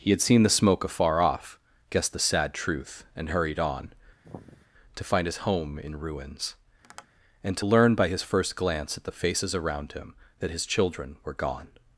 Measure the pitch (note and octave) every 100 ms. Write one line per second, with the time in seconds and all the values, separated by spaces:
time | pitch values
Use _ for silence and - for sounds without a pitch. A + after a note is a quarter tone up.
0 | G2+ G2 - A#2+ G#2+ - G#2 F#2 F#2 -
1 | E2+ D#2+ E2+ - - - _ _ _ F#2
2 | - - - E2+ D2+ - - D2 - -
3 | - - D#2 F2+ D#2 D2+ D#2+ C2+ - -
4 | - _ - - - - _ _ - -
5 | - F#2+ E2+ - - F#2 D2+ D2 D2+ D2+
6 | D#2+ D2 C#2+ - - - _ _ - -
7 | _ _ _ _ G2 F2+ G2+ A2+ A#2 A2
8 | F2+ F2+ - G2 F2+ - F2+ D#2 D2 -
9 | - - F2 - F#2+ F#2+ D#2+ D2 C#2+ -
10 | - - _ _ E2+ D#2+ - - F#2 D#2
11 | C#2 C#2 - C#2+ C#2+ C2 - _ _